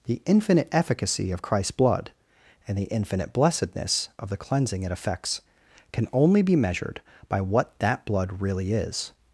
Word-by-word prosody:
The 120 +1 -3
infinite 190 -4 +5
efficacy 125 - 0
of 90 0 -5
Christ's 100 -3 -1
blood, 125 -6 +2 0.6
and 100 -1 -3
the 100 - -1
infinite 100 -2 -4
blessedness 155 +6 +1
of - - -10
the 100 - -4
cleansing 120 -9 -1
it 90 - -5
effects, 90 - -3 0.5
can 115 -2 -2
only 170 +10 +6
be 185 -2 +4
measured 90 - -1 0.3
by 95 - -1
what 95 - 0
that - - 0
blood 95 -2 -2
really 95 0 -2
is. 110 -3 -2
105 Hz, 160 wpm, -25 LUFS, 95-140 Hz, 0.6 s, only